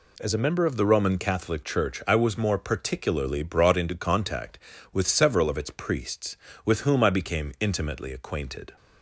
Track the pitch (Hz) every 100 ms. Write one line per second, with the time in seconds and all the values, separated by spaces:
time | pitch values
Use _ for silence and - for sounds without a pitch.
0 | _ - 107 107 135 175 170 120 101 107
1 | 95 95 101 90 - 80 - 92 71 -
2 | - 110 117 98 107 98 - 107 - 175
3 | - 78 67 71 80 85 87 90 85 90
4 | - 95 95 64 55 - - - - 95
5 | 92 - 151 101 78 71 - - - 78
6 | 64 - - - - - - 110 143 135
7 | 110 92 - 82 73 - 107 92 76 71
8 | 67 64 - 76 65 - - - _ _